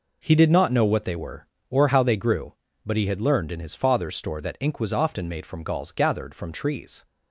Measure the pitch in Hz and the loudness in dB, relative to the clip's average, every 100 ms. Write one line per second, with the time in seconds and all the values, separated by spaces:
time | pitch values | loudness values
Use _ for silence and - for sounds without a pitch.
0 | _ _ - 156 160 170 151 123 107 104 | _ _ 2 6 6 6 4 4 4 2
1 | - 85 71 71 _ _ _ 131 143 139 | 0 -6 -8 -12 _ _ _ 2 4 4
2 | 123 107 113 90 65 _ _ _ 104 107 | 4 2 0 0 -4 _ _ _ -4 0
3 | 101 95 120 131 80 85 82 - 135 120 | 0 0 0 0 -2 -6 -8 -2 2 2
4 | 82 - - 76 80 - 143 - 107 107 | -2 -6 -6 -6 -6 -4 -4 -2 -2 0
5 | 156 - 85 82 - 82 80 78 67 - | -2 -2 -6 -6 -8 -10 -6 -6 -6 -2
6 | 151 98 69 - 82 - 147 147 - - | -2 -2 -8 -10 -10 -4 -4 -6 -10 -14
7 | _ _ _ | _ _ _